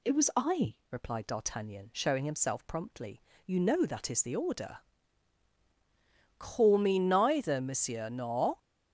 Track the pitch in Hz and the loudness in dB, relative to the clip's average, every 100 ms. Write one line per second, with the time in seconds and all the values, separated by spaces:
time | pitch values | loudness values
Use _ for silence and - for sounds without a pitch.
0 | - 285 294 - 269 359 147 - _ 123 | 2 2 2 0 0 0 -2 -4 _ -12
1 | - 113 110 110 - 117 107 101 101 - | -6 -6 -4 -6 -6 -8 -8 -12 -12 -4
2 | 156 135 143 151 - 110 - 160 190 - | 0 0 -2 -2 -2 -2 -6 -8 -8 -10
3 | 110 107 _ - - 180 180 302 302 113 | -12 -12 _ -20 -4 0 2 2 0 -2
4 | - 123 117 160 349 - - - _ _ | -4 -4 -4 -4 -4 -6 -8 -12 _ _
5 | _ _ _ _ _ _ _ _ _ _ | _ _ _ _ _ _ _ _ _ _
6 | _ _ _ _ - - 214 202 202 190 | _ _ _ _ -12 6 6 8 4 4
7 | 185 190 240 311 165 135 131 135 - 113 | 4 4 4 2 0 -2 -2 -4 -4 -4
8 | 110 123 120 117 185 359 _ _ _ | -6 -6 -4 0 0 -2 _ _ _